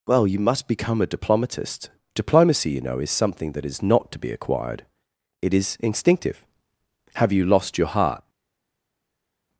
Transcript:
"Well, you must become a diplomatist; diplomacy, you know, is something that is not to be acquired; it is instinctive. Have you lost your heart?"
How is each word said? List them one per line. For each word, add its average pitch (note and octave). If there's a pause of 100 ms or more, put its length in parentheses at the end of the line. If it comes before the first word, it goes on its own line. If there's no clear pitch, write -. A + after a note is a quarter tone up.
"Well, A#2+
you G2
must A2
become A2+
a F#2+
diplomatist; - (240)
diplomacy, D#3
you C2
know, B1+
is C#2+
something F2
that C#2+
is C#2
not G#2+
to -
be A#1+
acquired; A#1 (560)
it F2+
is F#2+
instinctive. - (760)
Have A2+
you F#2+
lost F#2+
your E2+
heart?" D#2 (1400)